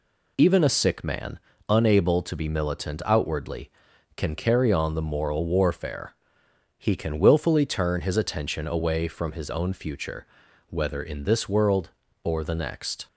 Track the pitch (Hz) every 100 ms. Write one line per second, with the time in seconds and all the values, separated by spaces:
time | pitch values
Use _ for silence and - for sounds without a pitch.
0 | _ _ _ - 165 185 147 - 92 -
1 | 76 67 - 76 _ _ - 110 113 101
2 | 90 87 - 78 78 78 76 73 - 76
3 | - 110 80 76 65 64 - _ _ _
4 | _ - 90 80 113 123 127 87 80 80
5 | 78 73 76 76 85 90 92 - 64 50
6 | 50 _ _ _ _ _ _ _ - 95
7 | 80 76 101 147 170 156 143 - 87 87
8 | 82 95 101 - 76 - 76 80 82 80
9 | 82 - 80 78 76 78 90 95 80 69
10 | - 50 - _ _ _ _ 82 73 71
11 | 76 73 71 113 - 101 104 98 85 _
12 | _ _ 82 80 80 82 69 - - -
13 | -